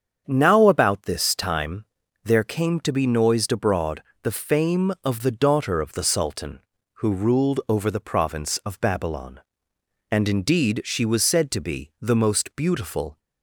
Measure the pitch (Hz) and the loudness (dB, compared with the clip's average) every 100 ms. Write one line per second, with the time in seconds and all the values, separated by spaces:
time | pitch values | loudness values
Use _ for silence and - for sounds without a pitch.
0 | _ _ - 135 156 214 214 160 110 101 | _ _ -2 4 6 8 6 6 4 2
1 | - 87 - - 95 80 76 95 - _ | -4 -4 -2 -2 -2 -2 -2 -8 -12 _
2 | _ _ 107 113 107 - 165 170 - 135 | _ _ 0 2 2 -4 -2 0 -2 0
3 | 131 117 113 117 107 117 110 92 78 76 | 0 4 4 2 0 0 2 0 -2 -6
4 | _ _ 117 - - 151 160 180 190 190 | _ _ -6 -6 -2 0 2 0 -2 -2
5 | 135 113 127 113 143 147 - 85 78 - | -4 -2 -4 0 2 2 0 -4 -4 -4
6 | 82 107 78 - 73 65 _ _ _ _ | -4 -2 -2 -6 -12 -14 _ _ _ _
7 | 110 95 110 123 139 135 - 107 104 98 | -4 0 2 2 2 -2 -2 -2 -2 -6
8 | - 101 80 78 76 - - 92 110 92 | -4 -2 -2 -4 -6 -6 -8 -4 -2 -2
9 | 85 73 65 65 _ _ _ _ _ _ | -4 -6 -12 -18 _ _ _ _ _ _
10 | _ 107 104 101 92 170 117 104 - - | _ 0 2 0 0 0 0 -2 -6 -4
11 | 110 113 - 170 151 - 76 69 73 _ | 0 0 2 0 -2 -4 -6 -8 -10 _
12 | 107 117 110 104 - - 165 175 - 78 | 0 2 2 0 -4 -4 -4 -4 -6 -6
13 | 76 - _ _ | -8 -12 _ _